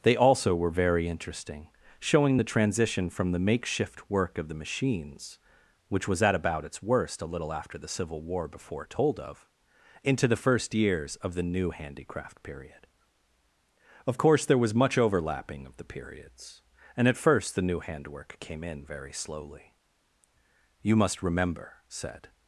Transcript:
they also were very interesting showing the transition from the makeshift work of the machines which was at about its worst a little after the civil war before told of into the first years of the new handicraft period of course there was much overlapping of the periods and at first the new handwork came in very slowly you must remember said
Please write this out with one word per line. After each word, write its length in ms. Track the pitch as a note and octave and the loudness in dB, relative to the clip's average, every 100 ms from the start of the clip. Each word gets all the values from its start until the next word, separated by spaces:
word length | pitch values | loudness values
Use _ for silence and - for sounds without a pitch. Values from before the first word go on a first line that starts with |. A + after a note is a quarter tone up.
they 120 | A#2 | 4
also 400 | A#2 B2+ C3 - | 6 6 6 4
were 160 | F2 E2+ | 2 2
very 360 | E2 F2+ F2 E2+ | 2 4 2 0
interesting 600 | E2 - - - D2 D2 _ - - | -4 -8 -12 -12 -12 -16 _ -20 -10
showing 400 | - D#3 C#3+ C3 | 4 4 6 4
the 60 | |
transition 680 | A2 A#2 G#2+ G2+ A2+ - F2+ | 2 2 2 4 2 2 -2
from 220 | - F2+ | -2 0
the 60 | F2 | 2
makeshift 720 | F#2+ A#2+ - - G#2+ - - | 2 2 0 -4 -4 -6 -4
work 280 | G2 F2 - | -2 0 -4
of 100 | D#2 | -8
the 60 | |
machines 840 | D#2 D2+ - C3+ G2 C#2+ C#2 - - _ _ _ _ _ | -10 -8 -2 -2 -2 -6 -16 -18 -20 _ _ _ _ _
which 200 | F#2+ - | -2 0
was 140 | F2+ | 2
at 140 | G#2 F#2 | 4 4
about 280 | E2+ D#2+ | 0 -2
its 200 | D2+ - | -6 -10
worst 360 | G2 B2 E2+ - | 0 0 0 -6
a 60 | E2 | -8
little 260 | E2+ D#2 | -6 -6
after 240 | D#2 - - | -6 -8 -14
the 120 | - | -10
civil 340 | - E2+ D#2+ | -8 -6 -6
war 240 | D#2+ F2+ D#2 | -6 -6 -6
before 380 | - - D2 D2 | -12 -12 -12 -8
told 320 | - C#3+ A2+ | -2 -2 -2
of 300 | - - _ _ _ _ _ - | -12 -16 _ _ _ _ _ -4
into 240 | C#3 C3 B2+ | 0 2 2
the 80 | A2+ | 4
first 360 | C3+ A#2+ - | 4 2 0
years 420 | A2 G#2 F2 C#2+ - | 2 2 2 -2 -8
of 180 | F#2+ | -6
the 80 | F2 | -2
new 300 | F2 F2+ F2+ | -2 0 -2
handicraft 720 | - D2 C#2 - - D2 - | -4 -12 -14 -12 -12 -12 -16
period 420 | - C#2 C#2 - _ _ _ _ _ _ _ _ _ _ _ - - | -16 -14 -16 -20 _ _ _ _ _ _ _ _ _ _ _ -8 -6
of 140 | B2+ | 2
course 260 | D#3 D3+ | 4 4
there 140 | - C3 | 4 4
was 160 | A#2 | 4
much 240 | A2 C3 - | 4 4 4
overlapping 680 | A2+ F#2+ D#2+ C#2+ - C#2+ C2 | 4 2 0 -6 -8 -14 -14
of 120 | - | -18
the 60 | |
periods 760 | - C#2 B1+ D2 D#2+ - - - _ _ - - | -16 -14 -14 -18 -20 -20 -20 -20 _ _ -14 2
and 120 | A#2+ | 2
at 80 | B2 | 4
first 400 | E3 B2+ - - | 4 4 2 -2
the 60 | |
new 180 | F2+ E2+ | -2 -2
handwork 560 | - D2+ C#2+ C#2+ - - | -6 -12 -12 -14 -16 -16
came 240 | - D#2+ | -12 -10
in 220 | E2+ D2+ | -10 -10
very 280 | C#2+ D2 C#2 | -12 -14 -12
slowly 640 | - - D2+ D2 D2 - _ _ _ _ _ _ _ _ _ _ _ | -12 -10 -10 -10 -18 -20 _ _ _ _ _ _ _ _ _ _ _
you 140 | G#2 | 2
must 300 | A2 F#2+ - | 4 4 0
remember 540 | F2+ F2 F2+ D#2+ - - _ | -2 0 0 -2 -12 -20 _
said 400 | - - - - _ | -12 -12 -12 -20 _